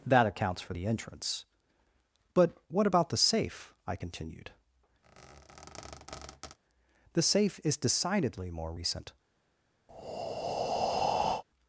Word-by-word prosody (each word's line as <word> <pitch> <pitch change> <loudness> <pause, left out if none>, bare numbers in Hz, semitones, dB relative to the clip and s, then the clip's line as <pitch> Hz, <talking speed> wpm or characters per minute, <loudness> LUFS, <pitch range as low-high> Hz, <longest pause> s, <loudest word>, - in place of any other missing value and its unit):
"That 125 -3 +6
accounts 95 -3 -3
for 90 - -10
the 90 +2 -7
entrance. 110 -1 -3 0.9
But 175 -2 +4
what 205 +6 +1
about 180 -4 +3
the - - -2
safe?" 225 -4 +3
I - - -6
continued. 85 -2 -12 2.6
"The 170 - +2
safe 195 +3 +4
is 150 -1 +2
decidedly 130 - +1
more 80 0 -9
recent. 85 +1 -3
125 Hz, 90 wpm, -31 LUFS, -, 2.6 s, That